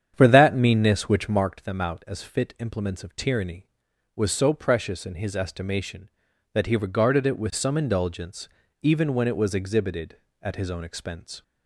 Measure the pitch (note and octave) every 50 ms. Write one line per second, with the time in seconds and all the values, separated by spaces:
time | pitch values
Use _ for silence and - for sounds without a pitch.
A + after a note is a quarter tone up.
0 | _ _ _ - C#3 A#2+ A#2+ C3+ D3+ D3+ - C3 A#2+ A#2+ A#2 A2 G#2+ G#2+ G#2 -
1 | - - G#2+ G2 - - G#2 G2+ F#2+ F#2 - - _ G#2+ G2 F#2+ F2+ E2+ E2 E2
2 | - - G2+ - - - _ - A#2+ - - _ A#2 A2+ - A2+ G2+ G2 F#2+ -
3 | - F#2 _ - - C#3 C3 A2+ F#2+ F2 E2 F2+ _ _ _ _ _ _ _ _
4 | _ _ _ - A2 G2 - - C#3 C#3 D#3 _ - - B2 A2 - - F#2+ -
5 | - F#2+ F2+ D#2+ G#2+ G2+ F#2+ G2 F#2 - - - F#2+ G2 G2 G2 F#2+ - - F2+
6 | F#2 - _ _ _ _ _ _ _ _ _ G#2+ F#2+ G2+ A#2 G#2+ G#2 F#2+ F#2 A2+
7 | A2 B2 C#3 C#3+ C3 C#3 B2 - G#2+ G2+ - - - C3+ C#3+ D#3+ D#3 B2 G2+ F#2
8 | F2+ F2 E2 - F2 F2+ - - - _ _ _ _ _ _ _ - D3+ D#3+ D#3
9 | E3 D3 C3 B2 A#2+ A#2+ A2 D#2+ G#2+ G2 G2 G2 F#2 G2 G#2+ A2 F#2+ F#2+ E2+ E2+
10 | D#2+ D#2 - _ _ _ _ _ - G2+ - - G2 F2+ F2+ E2+ E2 E2+ - -
11 | _ F#2 E2+ E2+ - - - - _ _ _ _ _